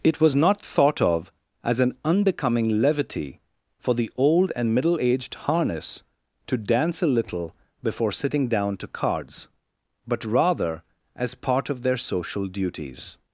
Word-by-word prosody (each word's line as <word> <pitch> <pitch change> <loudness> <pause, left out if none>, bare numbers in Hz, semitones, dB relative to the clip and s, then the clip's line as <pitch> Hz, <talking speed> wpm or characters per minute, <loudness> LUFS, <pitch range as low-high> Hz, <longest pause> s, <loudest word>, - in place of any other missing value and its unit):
It 160 -1 +3
was 155 -3 +5
not 185 +9 +3
thought 140 +1 +3
of 85 -1 +1 0.3
as 120 +1 +1
an 125 0 +2
unbecoming 135 - +2
levity 140 - 0 0.4
for 125 - 0
the 115 -2 -2
old 165 +8 +4
and 120 -2 0
middle 160 +8 +2
aged 125 +1 +1
harness 150 - 0 0.4
to 130 - 0
dance 120 - +1
a 175 - +3
little 90 - -1 0.3
before 110 -2 -1
sitting 140 +5 0
down 100 -3 0
to - - -8
cards, - - -3 0.6
but - - -3
rather 110 - +1 0.3
as 125 0 -2
part 130 +2 -1
of 130 -4 -4
their 130 -1 +2
social 100 -4 -1
duties. 90 -8 -4
125 Hz, 150 wpm, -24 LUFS, 105-150 Hz, 0.6 s, was